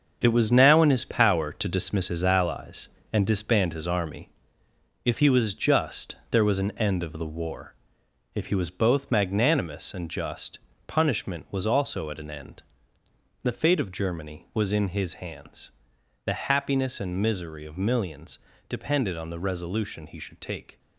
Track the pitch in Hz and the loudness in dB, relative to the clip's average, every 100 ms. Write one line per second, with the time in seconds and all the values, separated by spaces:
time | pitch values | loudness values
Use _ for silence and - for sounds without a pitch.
0 | _ _ 120 120 110 123 135 160 156 127 | _ _ 2 4 6 6 8 8 6 4
1 | - - 110 87 76 - 95 92 - 101 | -2 2 4 4 0 -4 -2 0 2 0
2 | - 85 90 92 87 71 76 - - _ | 0 0 2 4 2 -2 -10 -14 -14 _
3 | _ 107 101 107 - 110 92 80 80 90 | _ 0 2 0 2 2 2 -2 -2 -2
4 | 82 71 - _ _ _ _ _ _ _ | -2 -8 -16 _ _ _ _ _ _ _
5 | 123 117 147 127 110 92 - 131 80 - | -2 2 4 4 2 -2 2 2 0 -8
6 | - - _ 117 104 95 98 - 107 92 | -8 -12 _ 2 4 2 0 0 0 0
7 | 85 80 80 78 82 65 67 _ _ _ | -2 -4 -6 -4 -6 -6 -14 _ _ _
8 | _ _ _ 107 - 98 87 - 113 135 | _ _ _ -8 0 0 0 2 2 2
9 | - 110 95 98 127 156 85 73 - 95 | 2 0 2 2 2 2 -2 -6 -6 -4
10 | 82 - 80 76 - - _ _ - - | -6 -4 -4 -4 -8 -10 _ _ -4 0
11 | 160 113 - 85 - 98 104 127 - 98 | 0 0 -4 -8 -6 -2 2 2 0 -4
12 | 78 76 76 73 69 87 _ _ _ _ | -6 -6 -8 -10 -12 -18 _ _ _ _
13 | _ _ _ _ 131 - 165 175 101 90 | _ _ _ _ -6 0 2 2 0 -2
14 | 95 85 76 76 - 110 101 104 101 95 | -2 -2 -8 -12 -6 -2 2 2 2 0
15 | 90 - 87 73 - - - _ _ _ | -2 -4 -10 -12 -16 -16 -16 _ _ _
16 | _ _ - 95 - 139 - 135 131 - | _ _ -6 -6 0 0 2 -2 -2 -6
17 | 95 90 110 98 85 78 78 80 101 123 | -6 -2 -2 -2 -6 -10 -12 -4 -2 -2
18 | 92 73 80 - _ _ _ - - 147 | -4 -10 -14 -16 _ _ _ -10 -2 0
19 | 104 82 82 85 95 90 85 107 104 - | 0 -2 -6 -4 -2 -4 -2 -2 -4 -8
20 | 78 80 - - - 95 - _ _ | -12 -12 -14 -12 -8 -8 -10 _ _